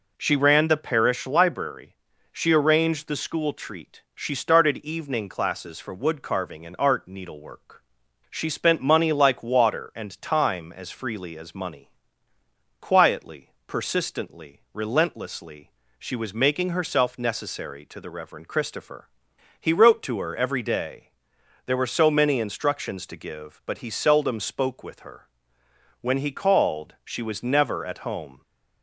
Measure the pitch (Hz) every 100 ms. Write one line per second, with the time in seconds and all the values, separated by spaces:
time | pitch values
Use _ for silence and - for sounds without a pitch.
0 | _ _ - 147 143 147 156 156 - 117
1 | 117 123 131 151 180 120 80 67 67 _
2 | _ _ _ - 165 160 147 156 165 156
3 | - 147 - 165 151 - - 95 - -
4 | _ - - 139 - 165 156 123 147 160
5 | 143 120 101 - 98 - 87 80 - 95
6 | 139 151 - 101 85 80 82 87 139 127
7 | - 95 87 76 73 60 _ - _ _
8 | _ _ _ - 160 - 165 160 135 160
9 | 160 147 139 127 117 123 113 82 64 -
10 | 107 - - 156 135 90 82 - 90 -
11 | 127 107 90 80 82 95 92 73 69 _
12 | _ _ _ _ _ _ _ _ - 185
13 | 160 98 - 73 _ _ - 127 - 180
14 | 165 - 104 85 76 71 _ 104 107 131
15 | 170 113 92 - 82 76 76 _ _ _
16 | - 123 107 107 139 151 180 175 170 139
17 | 127 - 120 113 104 - 78 71 73 101
18 | 90 85 82 80 82 156 147 98 - 65
19 | _ _ _ _ _ _ 156 165 233 226
20 | - 107 85 82 127 135 113 104 80 60
21 | _ _ _ _ _ _ - 127 127 -
22 | 156 147 147 131 107 - 147 143 - 95
23 | - 85 87 78 76 _ - 104 117 -
24 | 156 151 139 113 - - 135 127 85 -
25 | 73 62 _ _ _ _ _ _ _ _
26 | 120 135 143 135 196 185 95 78 78 _
27 | - - 110 104 123 143 135 87 78 -
28 | 123 98 73 67 _ _ _ _